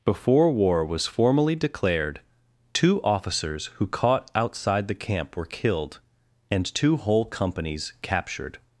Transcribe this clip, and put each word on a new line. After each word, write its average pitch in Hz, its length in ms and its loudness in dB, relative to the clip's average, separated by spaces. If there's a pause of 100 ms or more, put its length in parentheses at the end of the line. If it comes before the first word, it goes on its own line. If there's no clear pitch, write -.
Before 143 480 4
war 92 320 4
was 82 220 -2
formally 147 500 2
declared, 87 640 -2 (520)
two 190 300 2
officers 90 720 -2
who 107 100 0
caught - 480 0
outside 104 540 0
the 104 80 -4
camp 90 420 -4
were 85 80 -4
killed, 80 540 -4 (500)
and 92 160 2
two 151 320 0
whole 107 280 2
companies 80 760 -6
captured. - 560 -6 (240)